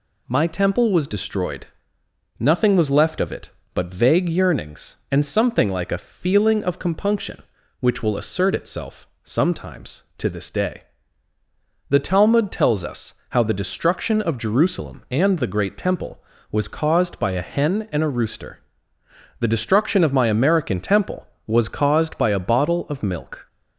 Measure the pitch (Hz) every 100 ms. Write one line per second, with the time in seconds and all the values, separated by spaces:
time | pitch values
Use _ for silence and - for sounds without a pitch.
0 | _ _ - 127 165 - 196 196 233 180
1 | 139 104 - 98 85 69 - _ _ _
2 | _ _ _ _ 120 175 208 190 143 139
3 | 160 - 87 - - _ _ - 90 92
4 | 120 165 180 165 185 143 76 76 - -
5 | _ 139 143 214 240 233 107 92 90 87
6 | - - 180 196 220 214 190 - 175 165
7 | 196 208 - - - _ _ _ 123 123
8 | 110 104 - - 190 120 - - 67 -
9 | - _ - - 151 170 82 62 - -
10 | _ - 101 85 - 104 95 - _ _
11 | _ _ _ _ _ _ _ _ _ 139
12 | - 190 214 233 208 - 143 104 85 -
13 | - - _ 123 110 98 95 - 160 180
14 | - 214 196 127 110 113 185 - 71 65
15 | _ 131 196 180 113 104 98 - 185 185
16 | 71 - _ _ _ 107 - - 151 165
17 | 180 - 101 92 87 - 147 202 214 147
18 | 156 120 113 - 64 - _ _ _ _
19 | _ - - _ 113 110 - 196 208 196
20 | 160 135 120 107 135 165 - 92 - 208
21 | - 57 - _ - 113 113 - 143 156
22 | 165 - 120 98 92 120 151 175 - 143
23 | 101 85 65 - - _ _